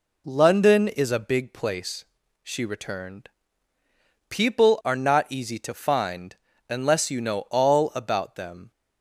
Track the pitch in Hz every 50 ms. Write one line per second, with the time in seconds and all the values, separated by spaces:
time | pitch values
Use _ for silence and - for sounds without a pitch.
0 | _ _ _ _ _ 147 131 135 156 165 190 202 196 208 208 208 208 208 - 139
1 | 143 120 120 113 110 - 131 131 127 117 - - - 110 95 92 90 - - -
2 | - _ _ _ _ _ _ _ _ - - - 120 101 104 - - - 101 92
3 | 92 92 95 101 _ - _ _ _ _ _ _ _ _ _ _ _ _ _ _
4 | _ _ _ _ _ _ - - 214 247 214 - 226 220 220 - - 123 131 127
5 | 131 139 143 151 - - 135 131 123 113 120 110 - - 117 - - - 143 127
6 | 107 92 90 90 90 95 - _ _ _ _ _ _ _ 123 127 131 143 156 156
7 | - - 143 123 117 113 104 101 - _ - 127 131 139 143 147 151 151 - 127
8 | 113 - 110 98 92 - _ - 92 87 87 90 95 117 _ _ _ _ _ _